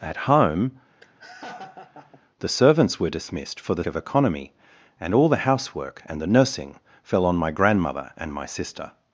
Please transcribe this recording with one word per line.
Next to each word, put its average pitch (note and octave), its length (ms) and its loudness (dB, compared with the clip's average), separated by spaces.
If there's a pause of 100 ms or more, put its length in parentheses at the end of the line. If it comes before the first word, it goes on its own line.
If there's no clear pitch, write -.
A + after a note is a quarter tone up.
At - 160 -10
home, B2+ 540 2 (1700)
the F#2 80 -6
servants C#3+ 520 4
were E2+ 100 0
dismissed, D#2 500 -10
for F#2+ 160 -2
the E2 100 -4
of D#2+ 120 -6
economy, E2 560 -2 (440)
and E2+ 160 -6
all D3 140 4
the C#3+ 160 0
housework B2+ 640 -4
and D#2 140 -8
the E2 60 -4
nursing G2+ 480 2 (260)
fell F#2 240 0
on F2 100 2
my D#2+ 140 0
grandmother D#2 680 2
and D#2 160 -10
my C#2+ 140 -10
sister. - 460 -12 (220)